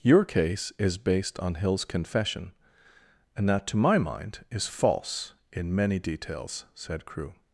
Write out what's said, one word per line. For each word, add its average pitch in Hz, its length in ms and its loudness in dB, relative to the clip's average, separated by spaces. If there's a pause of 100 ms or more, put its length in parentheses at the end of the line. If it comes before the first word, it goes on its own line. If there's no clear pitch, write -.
"Your 175 220 8
case 87 540 0
is 95 180 2
based 95 420 0
on 87 160 -2
Hill's 95 280 0
confession, 90 680 -4 (840)
and 101 140 0
that 101 180 0
to - 80 -4
my 160 220 4
mind 85 520 -6
is 101 160 -6
false - 680 -2 (180)
in 87 240 -4
many 101 240 2
details," - 760 -8
said - 300 -8
Crewe. - 300 -10 (200)